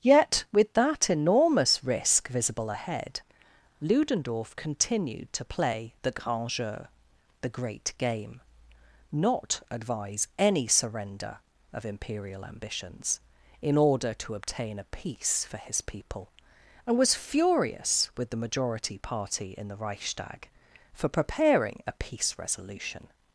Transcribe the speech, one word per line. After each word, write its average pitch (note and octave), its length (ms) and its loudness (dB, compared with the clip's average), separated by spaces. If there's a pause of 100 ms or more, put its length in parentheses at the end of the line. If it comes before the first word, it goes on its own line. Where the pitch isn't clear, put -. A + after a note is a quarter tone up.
Yet - 500 6
with G#3 220 4
that C4+ 380 4
enormous F#3 720 4
risk - 440 2
visible A2+ 440 -2
ahead, - 500 -6 (640)
Ludendorff D#3+ 720 0
continued - 800 -2
to - 100 -6
play A#2 480 -2 (120)
the B2+ 80 2
grand A#2 380 -4
jeu, A2+ 360 -6 (580)
the B2+ 60 -2
great A#2 500 -6
game, A2+ 420 -2 (720)
not F#3+ 500 0 (100)
advise A2 560 -4 (100)
any F3+ 300 4
surrender G#2 680 -2 (340)
of A2+ 120 -8
imperial G2+ 600 -6
ambitions - 760 -8 (400)
in D3 160 2
order C3+ 380 4
to - 220 -8
obtain G#2+ 420 -6
a G2 80 -10
peace - 600 -4
for - 80 -12
his - 240 -4
people, - 480 -10 (580)
and A#3+ 120 4
was C4 160 6
furious - 1040 0
with B2 100 -4
the - 80 -6
Majority A2+ 640 -2
party G2+ 580 -6
in G#2 120 -10
the G2+ 80 -10
Reichstag - 720 -8 (460)
for - 140 -2
preparing F#3 800 2
a - 60 -4
peace - 460 -4
resolution. - 680 -8 (260)